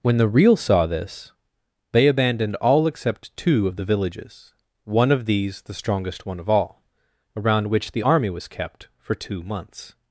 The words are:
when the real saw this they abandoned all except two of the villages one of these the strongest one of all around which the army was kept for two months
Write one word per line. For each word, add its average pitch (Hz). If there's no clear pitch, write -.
when 120
the 117
real 170
saw 87
this 85
they 120
abandoned 120
all 151
except -
two 117
of 90
the 95
villages 98
one 117
of 131
these 101
the 101
strongest 95
one 92
of 87
all 104
around 107
which 104
the 107
army 127
was 87
kept -
for -
two 92
months -